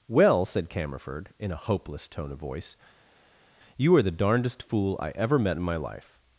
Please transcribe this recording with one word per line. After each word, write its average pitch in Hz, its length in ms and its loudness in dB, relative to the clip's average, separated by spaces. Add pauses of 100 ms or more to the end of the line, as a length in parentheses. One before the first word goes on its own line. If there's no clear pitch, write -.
"Well," 120 380 4
said 87 240 -4
Cammerford, 73 580 -8 (120)
in 104 120 -6
a 82 40 -6
hopeless 80 520 -6
tone 73 240 -8
of 69 80 -10
voice, 71 360 -10 (1000)
"you 165 180 6
are 135 80 6
the 95 80 2
darndest 113 520 0
fool 98 360 0
I 76 120 -6
ever 123 280 0
met 90 180 2
in 90 60 -2
my 85 120 0
life." 58 460 -10 (160)